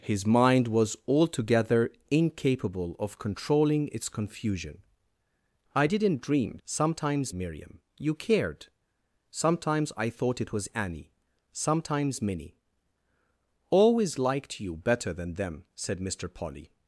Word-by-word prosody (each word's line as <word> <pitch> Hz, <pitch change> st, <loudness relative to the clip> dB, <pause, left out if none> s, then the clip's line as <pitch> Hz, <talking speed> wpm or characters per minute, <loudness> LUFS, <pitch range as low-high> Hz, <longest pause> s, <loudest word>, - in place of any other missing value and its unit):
His 105 Hz, -3 st, -2 dB
mind 125 Hz, +2 st, +6 dB
was 110 Hz, -1 st, +2 dB
altogether 120 Hz, -6 st, +3 dB, 0.2 s
incapable 130 Hz, -, 0 dB
of 105 Hz, 0 st, -6 dB
controlling 150 Hz, -, +2 dB
its 110 Hz, -, -5 dB
confusion. 105 Hz, -8 st, -6 dB, 0.9 s
"I 140 Hz, +2 st, +5 dB
didn't 200 Hz, -, +2 dB
dream," 145 Hz, 0 st, 0 dB
sometimes 145 Hz, -, -1 dB
Miriam, 85 Hz, -5 st, -10 dB, 0.2 s
"you 155 Hz, +2 st, -2 dB
cared. 165 Hz, -, 0 dB, 0.6 s
Sometimes 155 Hz, -2 st, 0 dB
I 110 Hz, +1 st, -1 dB
thought 125 Hz, +2 st, -2 dB
it 115 Hz, -, -5 dB
was 105 Hz, -3 st, -3 dB
Annie, 90 Hz, -10 st, -6 dB, 0.4 s
sometimes 150 Hz, -5 st, -1 dB
Minnie" 95 Hz, -7 st, -5 dB, 1.2 s
"Always 210 Hz, -2 st, +6 dB
liked 130 Hz, +1 st, -1 dB
you 90 Hz, -6 st, -7 dB
better 115 Hz, +3 st, 0 dB
than 85 Hz, -1 st, -8 dB
them," 90 Hz, -5 st, -6 dB
said 90 Hz, -, -5 dB
Mister 95 Hz, -1 st, -5 dB
Polly. -, -, -12 dB
120 Hz, 115 wpm, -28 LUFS, 100-150 Hz, 1.2 s, mind